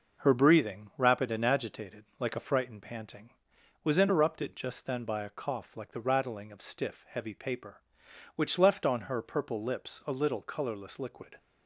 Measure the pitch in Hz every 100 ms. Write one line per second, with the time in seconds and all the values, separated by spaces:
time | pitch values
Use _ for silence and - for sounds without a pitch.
0 | _ _ 143 123 143 165 107 98 104 -
1 | 123 127 123 113 117 135 110 - 101 104
2 | - _ 120 110 - 135 127 107 - 117
3 | 107 104 110 _ _ _ _ _ 156 151
4 | 196 175 151 - 139 - 127 - - 123
5 | 110 107 104 - - 123 - 113 104 123
6 | 120 135 127 104 104 104 - - 123 -
7 | _ 127 110 98 135 123 104 - _ _
8 | - - - - 151 - 185 - 143 123
9 | 101 123 - 156 - 110 113 117 - -
10 | - 131 147 113 - - 131 104 98 -
11 | 127 - - - _ _